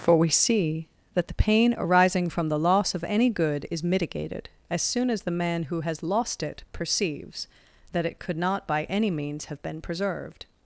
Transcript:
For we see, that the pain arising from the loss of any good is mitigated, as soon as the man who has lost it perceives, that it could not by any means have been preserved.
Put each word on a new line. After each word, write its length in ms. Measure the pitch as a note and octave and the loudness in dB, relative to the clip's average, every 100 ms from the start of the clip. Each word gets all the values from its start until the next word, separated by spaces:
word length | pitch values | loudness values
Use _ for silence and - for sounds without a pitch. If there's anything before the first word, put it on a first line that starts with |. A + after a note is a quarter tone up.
For 140 | - | 6
we 140 | E3 E3 | 6 6
see, 580 | - - A3+ D#3+ D#3+ D#3+ _ _ | 2 2 2 2 -2 -8 _ _
that 140 | F3+ - | -4 -2
the 80 | |
pain 400 | - - A3 A#3+ A#3+ | 0 4 6 4 2
arising 540 | E3 F3+ F#3 F#3 E3+ | 4 6 6 4 -2
from 180 | - D#3 | -2 0
the 80 | D3+ | 2
loss 380 | E3 F#3+ G3 | 4 4 2
of 80 | E3+ | -4
any 260 | E3+ G#3 B3 | -2 2 2
good 380 | G3 D#3 D3 - | 2 0 0 -4
is 140 | E3 | -4
mitigated, 680 | F3 F#3 E3 D3+ D#3 D#3+ - _ _ | 0 0 0 -4 -6 -8 -10 _ _
as 140 | E3+ | -4
soon 300 | - A#3+ B3+ | -2 0 0
as 100 | A3 | -2
the 80 | - | -2
man 360 | F3 F3 E3+ | -2 0 -2
who 160 | D3 E3+ | -2 -4
has 200 | D#3+ D#3+ | -4 -4
lost 400 | D#3+ G#3 A#3+ - | -2 -2 -2 -4
it 220 | D3+ - - | -6 -8 -14
perceives, 720 | - E3 - F3+ C#3+ - - - _ _ _ - | -8 -4 0 -2 -4 -10 -12 -12 _ _ _ -6
that 160 | F3 E3+ | -4 -2
it 100 | - | -6
could 180 | - | -6
not 300 | D#3+ F3+ G3 | -2 -2 -2
by 200 | - D3+ | -2 -4
any 260 | D#3 G3 A3 | 0 0 0
means 340 | D#3 D3 D3 | 0 -4 -6
have 160 | - D3 | -10 -8
been 180 | D#3 D#3 | -8 -8
preserved. 680 | - E3+ G3 D#3 C#3 - - _ | -6 -4 -4 -4 -10 -14 -20 _